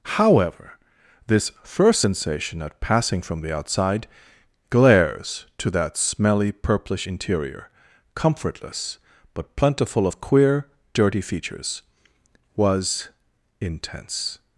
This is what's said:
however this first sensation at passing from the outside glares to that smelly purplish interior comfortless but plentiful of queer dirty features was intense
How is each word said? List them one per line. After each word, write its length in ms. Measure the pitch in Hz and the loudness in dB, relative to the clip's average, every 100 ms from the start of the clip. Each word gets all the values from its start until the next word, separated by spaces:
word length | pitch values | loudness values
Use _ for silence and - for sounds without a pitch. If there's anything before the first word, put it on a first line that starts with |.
however 760 | - - 220 147 87 - - - _ _ _ _ - | -6 2 6 6 4 -4 -20 -20 _ _ _ _ 0
this 240 | 107 - _ | 0 0 _
first 380 | - - 208 220 | -10 4 4 4
sensation 640 | 104 92 - 76 - 82 | 0 0 -4 -4 -6 -8
at 180 | 76 _ | -10 _
passing 420 | - 113 - 95 | 0 0 0 -4
from 180 | - 80 | -4 -8
the 140 | 78 | -6
outside 520 | 78 80 - 95 104 - _ - _ _ _ _ | -8 -4 -2 0 -2 -6 _ -20 _ _ _ _
glares 760 | 117 131 98 78 - - - - - | 6 8 8 4 -2 -12 -14 -16 -8
to 120 | 110 | -2
that 260 | 87 78 - | -2 -2 -4
smelly 560 | - - 107 104 104 | -6 0 2 2 0
purplish 540 | - - 104 - 95 | -4 -2 -2 -2 -8
interior 640 | 98 90 - 85 69 - - _ _ _ _ | -6 -8 -2 -2 -2 -10 -20 _ _ _ _
comfortless 840 | - 160 151 87 - - - - - _ _ _ | -2 0 0 -6 -8 -14 -10 -12 -14 _ _ _
but 220 | - - - | -12 -10 0
plentiful 520 | 139 135 127 117 95 | 0 2 -2 0 0
of 160 | - | -2
queer 480 | - 139 139 143 - _ _ | 2 4 4 2 -6 _ _
dirty 280 | - 101 104 | 2 2 0
features 600 | - 87 - - - - _ _ _ _ _ _ _ - | -4 -8 -8 -12 -10 -12 _ _ _ _ _ _ _ 0
was 540 | 104 95 92 - - _ _ _ _ _ | 0 2 -2 -6 -10 _ _ _ _ _
intense 800 | 92 78 - - - - - - _ | -8 -8 -10 -14 -12 -8 -8 -10 _